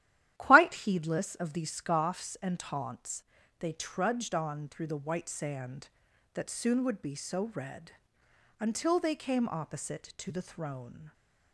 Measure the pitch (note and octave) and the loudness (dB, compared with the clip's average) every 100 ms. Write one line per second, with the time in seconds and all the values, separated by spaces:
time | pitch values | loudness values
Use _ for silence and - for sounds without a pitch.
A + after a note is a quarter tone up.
0 | _ _ _ _ - C#4+ F4 - - F#3 | _ _ _ _ 12 12 12 0 0 0
1 | D#3+ D#3+ G3+ - E3+ D#3+ D#3 - - D#3+ | 0 -2 -2 -6 -6 -4 -6 -6 0 2
2 | D#3+ F3+ - - F#3 F3 - C#3+ A#2+ B2+ | 2 -4 -10 -6 -4 -4 -4 -4 -4 -8
3 | - - _ _ _ _ E3+ D#3 - - | -10 -12 _ _ _ _ -6 -6 -8 0
4 | F#3+ A#3+ G#3+ F3 D#3+ D3 D3 - D#3+ D3 | 0 0 -2 -2 -2 -6 -10 -8 -4 -4
5 | C#3+ E3+ - - D3 C#3 B2+ C3+ - _ | -4 -4 -6 -6 -6 -6 -8 -12 -16 _
6 | _ _ _ - - - A#3 B3 B3+ G#3 | _ _ _ -8 -8 -2 2 2 2 -2
7 | D3 C#3 - F3+ A3+ F3 C3+ C3+ E3 - | -6 -8 -4 -4 -4 -6 -8 -12 -16 -20
8 | _ _ _ _ _ _ A3 A3 E4 F4 | _ _ _ _ _ _ -4 0 2 4
9 | E4 D#4 - B3+ A#3 D#3+ D3 D3+ - D3+ | 2 -2 0 0 0 -4 -6 -8 -8 -10
10 | - - - D#3+ - - D3+ C3+ A#2+ - | -12 -12 -8 -8 -8 -8 -8 -8 -12 -16
11 | D3+ _ _ _ _ | -20 _ _ _ _